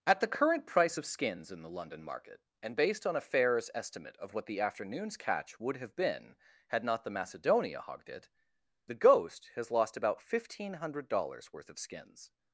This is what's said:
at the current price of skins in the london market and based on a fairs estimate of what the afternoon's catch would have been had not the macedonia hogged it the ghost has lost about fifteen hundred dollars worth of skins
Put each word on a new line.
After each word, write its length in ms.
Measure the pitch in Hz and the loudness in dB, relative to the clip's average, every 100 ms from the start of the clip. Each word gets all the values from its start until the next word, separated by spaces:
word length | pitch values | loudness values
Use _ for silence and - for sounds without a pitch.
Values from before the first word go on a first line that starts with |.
| - | 4
at 120 | 190 | 4
the 80 | 214 | 2
current 380 | - 302 330 | 2 2 2
price 320 | - 180 170 160 | 2 4 4 0
of 80 | |
skins 480 | - - 127 87 80 | -6 -2 -2 -2 -10
in 100 | 90 | -12
the 80 | 80 | -8
london 320 | 87 82 80 | -8 -8 -10
market 400 | 78 65 - - _ _ | -8 -10 -10 -20 _ _
and 140 | 110 120 | -6 2
based 300 | 165 208 196 | 2 2 -2
on 120 | 160 | -4
a 20 | |
fairs 500 | - 135 123 120 - | 0 4 4 4 0
estimate 420 | 117 - 98 78 - | -8 -8 -12 -14 -12
of 180 | 95 | -6
what 120 | 104 101 | -6 -4
the 140 | 101 | 0
afternoon's 580 | 104 - 98 135 214 - | 0 -2 -8 -6 -8 -6
catch 420 | - 82 - - | -2 -2 -2 -6
would 160 | 117 135 | -6 -6
have 180 | 120 | -8
been 420 | - 180 69 58 - _ _ _ | -2 -2 -2 -10 -20 _ _ _
had 140 | 117 | -2
not 200 | 117 113 | 0 -2
the 60 | 107 | -2
macedonia 720 | 101 90 87 139 226 123 69 | -6 -6 -2 4 4 2 -6
hogged 260 | - 67 - | -10 -14 -12
it 220 | 64 _ _ _ _ _ _ - | -14 _ _ _ _ _ _ -14
the 80 | |
ghost 580 | 117 233 269 82 - - - | 6 8 8 4 -12 -12 -8
has 140 | 117 | 0
lost 280 | 117 110 - | 2 2 2
about 240 | 110 - | 0 0
fifteen 520 | - 233 226 - 202 | -2 -4 -2 -12 -10
hundred 340 | 170 160 143 131 | -6 -6 -6 -2
dollars 420 | 101 73 64 - | 0 0 -8 -14
worth 160 | 76 73 | -16 -14
of 100 | 78 | -14
skins 540 | - 85 - - - _ _ | -12 -12 -14 -20 -20 _ _